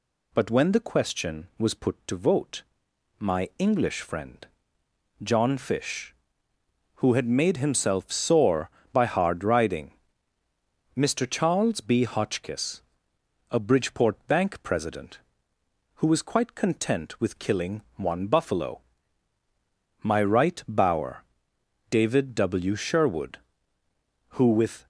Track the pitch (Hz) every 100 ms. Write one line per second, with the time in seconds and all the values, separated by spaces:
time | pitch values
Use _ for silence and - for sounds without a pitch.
0 | _ _ _ - 113 117 165 220 - 147
1 | 120 - 87 78 90 - 110 - - -
2 | - 90 117 190 - - _ _ _ _
3 | _ _ 101 92 92 _ 202 202 87 -
4 | - 80 65 64 - _ _ _ _ _
5 | _ _ 104 113 120 135 - 85 - -
6 | - _ _ _ _ _ _ _ _ _
7 | 131 120 120 123 170 151 147 127 110 95
8 | - - - 165 117 80 85 _ _ 131
9 | 120 - 85 87 101 120 110 85 67 _
10 | _ _ _ _ _ _ _ _ _ -
11 | 139 - 127 - 160 185 226 220 104 123
12 | 120 - 104 - - 73 - - _ _
13 | _ _ _ _ _ 120 104 131 - -
14 | 113 - - 156 190 - - 85 80 69
15 | - - _ _ _ _ _ _ _ _
16 | 160 160 - 226 233 - 196 - - 98
17 | 78 - 110 - - 98 87 107 _ -
18 | 92 85 98 156 - 92 67 58 _ _
19 | _ _ _ _ _ _ _ _ _ _
20 | 107 107 101 113 165 - - 110 92 82
21 | 65 - _ _ _ _ _ _ _ 113
22 | 110 135 135 110 95 95 92 104 - 165
23 | 147 80 65 - _ _ _ _ _ _
24 | _ _ _ - 123 110 113 -